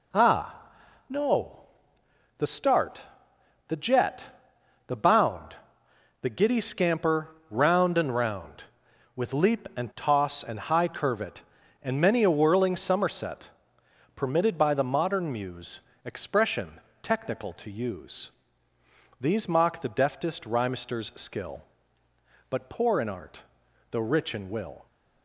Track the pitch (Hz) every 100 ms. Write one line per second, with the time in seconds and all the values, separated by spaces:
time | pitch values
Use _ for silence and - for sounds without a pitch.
0 | _ 196 233 107 - - - - - _
1 | _ 277 285 156 - - - _ _ _
2 | _ _ _ _ 147 - 277 214 87 -
3 | - - _ _ _ _ _ 156 214 262
4 | 107 - - - _ _ _ _ _ 120
5 | 170 214 143 87 78 - - _ _ _
6 | _ _ 131 107 214 247 - - 175 165
7 | 165 160 151 - _ 107 151 180 180 170
8 | 151 120 117 98 78 - - _ _ _
9 | _ - 120 139 190 233 - - 117 -
10 | - 143 143 - - 107 - 165 175 175
11 | 139 107 90 - _ _ _ _ 131 135
12 | 175 240 202 151 156 185 190 180 - 190
13 | 185 - 95 - - _ _ _ _ _
14 | _ - 131 151 214 165 151 143 127 139
15 | 175 196 170 117 95 87 87 - _ _
16 | - - - 202 220 - 85 78 _ _
17 | - 220 - 113 98 82 107 101 123 87
18 | 67 - - _ _ _ _ _ _ _
19 | _ _ 131 214 208 165 165 - 120 104
20 | 139 - - - 110 117 123 127 - 120
21 | 104 - - 110 87 67 - _ _ _
22 | _ _ _ _ _ 127 - - 240 185
23 | 110 92 76 - - _ _ _ _ 120
24 | 113 151 - 110 95 110 85 67 _ _
25 | _ _